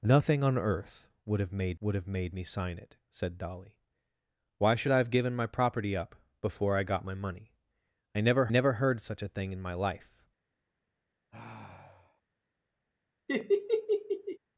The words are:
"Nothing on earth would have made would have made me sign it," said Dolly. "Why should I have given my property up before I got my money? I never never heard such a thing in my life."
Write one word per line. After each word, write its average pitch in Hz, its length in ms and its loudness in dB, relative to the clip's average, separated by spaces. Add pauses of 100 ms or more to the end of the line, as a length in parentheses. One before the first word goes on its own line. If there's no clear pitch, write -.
"Nothing 139 400 6
on 131 140 4
earth - 520 -2 (160)
would 104 140 2
have 98 120 0
made 92 280 -2
would 104 140 0
have 92 120 -2
made 92 280 -4
me 92 100 -6
sign 90 340 -4
it," - 180 -18 (140)
said 87 280 -6
Dolly. 90 420 -12 (800)
"Why 107 180 4
should 135 180 2
I 131 60 6
have 123 100 0
given 123 260 2
my 117 120 0
property 110 500 0
up - 180 -6 (240)
before 101 380 0
I 98 60 2
got 92 200 -2
my 95 100 -8
money? 95 420 -8 (580)
I 104 80 0
never 120 280 4
never 127 260 4
heard 123 280 0
such - 200 -8
a 104 60 -6
thing 95 240 -6
in 95 100 -8
my 90 120 -4
life." 92 520 -4 (4000)